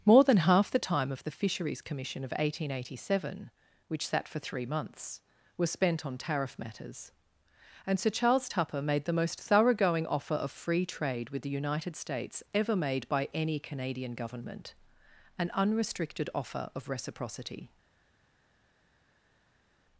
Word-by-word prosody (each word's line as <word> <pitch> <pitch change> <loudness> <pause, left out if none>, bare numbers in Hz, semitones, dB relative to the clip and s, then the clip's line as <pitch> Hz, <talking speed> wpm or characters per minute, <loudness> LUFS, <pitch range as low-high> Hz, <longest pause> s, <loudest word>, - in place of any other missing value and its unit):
More 230 +6 +12
than 265 -5 +7
half 185 +3 +6
the 255 - +4
time 145 - 0
of 135 - -7
the 155 -1 -7
Fisheries 180 -5 -1
Commission 135 -3 -6
of 130 - -5
eighteen 150 0 0
eighty 130 +5 -6
seven, 195 0 -1 0.4
which 155 -2 -2
sat - - 0
for 155 - -6
three 130 -3 -5
months, 155 +5 -5 0.4
was 175 -1 +2
spent 170 -3 +1
on 130 -2 -6
tariff 140 -2 -2
matters; 110 - -11 0.7
and 195 0 +2
Sir 220 - +3
Charles 245 +4 +3
Tupper 155 - -1
made 145 0 0
the 170 -1 +2
most 165 0 0
thoroughgoing 205 -7 +5
offer 150 +1 -1
of 140 -2 -2
free 170 +2 0
trade 130 -7 -3
with 140 - -4
the 140 - -5
United 150 +4 -2
States 125 -5 -5
ever 215 +1 +3
made 135 -7 -1
by 140 -1 +1
any 160 -1 0
Canadian 130 -4 -5
Government 120 0 -9 0.6
'an 175 0 0
unrestricted 195 -5 0
offer - - -5
of - - -8
reciprocity.' - - -7
155 Hz, 150 wpm, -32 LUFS, 135-185 Hz, 0.7 s, More